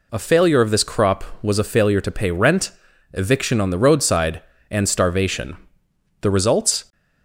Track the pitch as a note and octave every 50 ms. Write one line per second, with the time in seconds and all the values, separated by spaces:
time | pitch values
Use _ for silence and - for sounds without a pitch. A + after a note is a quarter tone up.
0 | _ _ - A2 - - E3 E3 F#3 F3 D3+ B2+ A#2 G#2+ G#2+ G2+ - - - -
1 | A2 F#2+ G2 - - - - - - G#2 G2+ G#2 G#2 - - A#2+ G#2 G#2 G#2 G2
2 | - - - - A2 F2+ E2+ F2 G#2+ C#3 F3 F#3+ - - - _ _ _ _ _
3 | _ _ - F#2+ F#2+ F#2+ C3 C3 - - C3 A2 G2 F#2+ F2 F2 A#2 C#3 D#3+ D3
4 | - - G2+ E2 E2 E2 E2+ E2 - _ _ _ _ _ - G#2 G2+ - - -
5 | F#2+ F2+ F2 F#2+ F#2+ F2+ - - A#1+ C2 - - - _ _ _ _ _ _ _
6 | _ _ _ _ - G#2 F#2+ G2 F#2 A2 C#3 G#3 A3+ - - - - _ _ _
7 | _ _ _ _